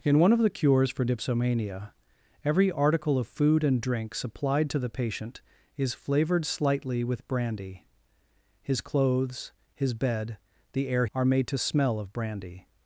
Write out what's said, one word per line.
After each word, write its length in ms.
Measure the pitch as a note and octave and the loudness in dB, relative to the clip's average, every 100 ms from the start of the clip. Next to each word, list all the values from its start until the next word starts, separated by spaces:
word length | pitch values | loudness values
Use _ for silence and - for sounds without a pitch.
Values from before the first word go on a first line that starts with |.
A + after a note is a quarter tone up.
In 140 | D3 D3 | 4 4
one 160 | F3+ | 6
of 60 | A3+ | 4
the 100 | A3+ | 2
cures 400 | - C#3+ C3 C3 | 2 4 4 2
for 160 | - | 0
dipsomania 840 | A#2+ B2 - A#2+ B2 A#2+ G#2 F#2+ G#2 _ _ _ _ _ | -2 -2 -2 0 0 0 -2 -6 -12 _ _ _ _ _
every 280 | D3 D#3 G3 | 0 2 2
article 480 | C#3+ D3 D#3 - C3 | 2 0 2 0 0
of 80 | A#2 | -2
food 360 | - D3 D#3 | 0 2 4
and 160 | D3 B2+ | 2 0
drink 360 | B2 A#2+ A2 | 0 -2 -4
supplied 520 | - A#2 - C#3 C#3+ D#3 | -6 -8 -4 -2 0 0
to 80 | C#3+ | -2
the 100 | B2 | -4
patient 520 | - A#2+ - A2 - _ _ _ - | -4 -4 -4 -10 -12 _ _ _ -4
is 160 | C3+ | -4
flavored 500 | - - C#3 D#3 F3 | -4 -2 0 2 0
slightly 600 | D#3 - C#3+ C#3 C3 A#2+ | -2 -2 0 0 -2 -4
with 240 | A#2+ B2 - | -2 -4 -4
brandy; 560 | B2+ A#2+ G#2+ F#2+ F#2 _ _ _ _ _ _ _ _ | -4 -2 -4 -8 -14 _ _ _ _ _ _ _ _
his 180 | - C3 | -4 -4
clothes, 680 | - C#3+ C3+ B2+ C3 B2+ - _ _ | -2 0 2 2 -2 -6 -16 _ _
his 180 | _ C3+ | _ -4
bed, 460 | A2+ C3 A2+ A2 A2 _ _ _ | 0 -2 -2 -4 -10 _ _ _
the 140 | C3+ C3 | -6 -2
air 180 | B2 A#2+ | 0 0
are 100 | C3 | 2
made 240 | C3 C3 B2+ | 2 2 0
to 100 | C3+ | -4
smell 400 | - D3+ C3+ G#2+ | 0 2 2 0
of 140 | G2 | -6
brandy. 560 | A#2+ A2 G#2 F#2+ F2+ _ _ | -6 -6 -6 -10 -14 _ _